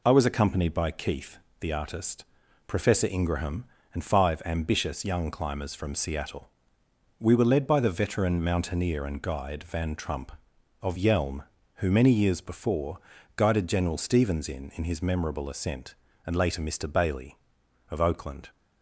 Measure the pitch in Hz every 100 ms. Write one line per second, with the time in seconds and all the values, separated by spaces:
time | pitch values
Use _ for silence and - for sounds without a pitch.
0 | 123 135 123 - 104 92 85 82 82 -
1 | - 71 - - _ _ 85 76 73 85
2 | - - - _ _ _ - 95 - 110
3 | 107 92 85 73 76 73 - _ _ 87
4 | - 101 90 80 87 82 78 - - 76
5 | 101 87 80 - 76 71 71 - 76 71
6 | - 76 71 - - _ _ _ _ _
7 | _ _ 113 120 120 139 135 147 117 87
8 | 101 - 92 87 82 87 - 87 90 76
9 | 71 71 - 76 69 73 - 85 80 76
10 | - 71 65 - _ _ _ _ 95 90
11 | 104 101 69 69 - _ _ - 95 101
12 | 131 113 101 87 - - 120 87 71 87
13 | _ - _ - 107 107 87 101 90 78
14 | - 120 113 82 73 67 69 - 82 82
15 | 90 92 80 73 69 - 90 67 - _
16 | _ _ - 87 90 - 78 - 76 90
17 | 85 67 67 - _ _ _ _ _ 78
18 | 85 82 76 69 71 _ _ _